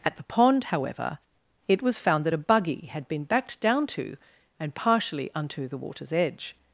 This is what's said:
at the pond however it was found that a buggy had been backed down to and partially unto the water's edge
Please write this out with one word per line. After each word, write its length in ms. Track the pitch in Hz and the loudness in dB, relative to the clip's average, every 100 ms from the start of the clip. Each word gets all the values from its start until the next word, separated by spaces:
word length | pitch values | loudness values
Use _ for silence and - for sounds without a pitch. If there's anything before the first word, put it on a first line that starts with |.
at 140 | - - | -2 -4
the 60 | |
pond 420 | - - 247 269 | -4 4 6 6
however 540 | - 156 127 - 120 - _ _ _ _ - | 0 -2 -2 -4 -6 -6 _ _ _ _ 0
it 160 | 190 | 2
was 160 | 254 233 | 2 2
found 260 | 185 156 | 2 2
that 80 | 151 | 2
a 60 | 160 | -2
buggy 480 | 147 220 165 - - | 4 2 2 -4 -6
had 200 | 156 131 | -10 -6
been 160 | 151 143 | -6 0
backed 340 | 240 - - | -2 -2 -2
down 260 | 220 262 294 | 0 2 -2
to 280 | - 120 123 _ _ _ _ | -4 -8 -10 _ _ _ _
and 160 | 151 | -8
partially 560 | - 233 226 - 151 135 156 | -2 2 2 2 -4 -6 -6
unto 320 | 147 - 131 | -6 -6 -6
the 100 | 135 | -6
water's 360 | 135 - 135 | -8 -10 -2
edge 420 | 160 160 - - - _ | 0 0 -2 -14 -14 _